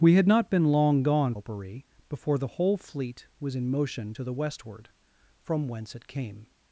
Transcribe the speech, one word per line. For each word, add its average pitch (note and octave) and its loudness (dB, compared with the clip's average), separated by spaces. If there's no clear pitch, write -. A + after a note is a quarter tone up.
We E3 8
had F#3 6
not A3 4
been F3 2
long D3 4
gone C#3+ 0
Oparree, G#2 -10
before D3 -2
the C3 -4
whole F#3+ 0
fleet C3 -10
was C#3 -4
in B2 -2
motion B2+ -2
to C3 -8
the B2 -6
westward, B2 -8
from D3+ -2
whence A2 -8
it A#2+ -16
came. A2 -8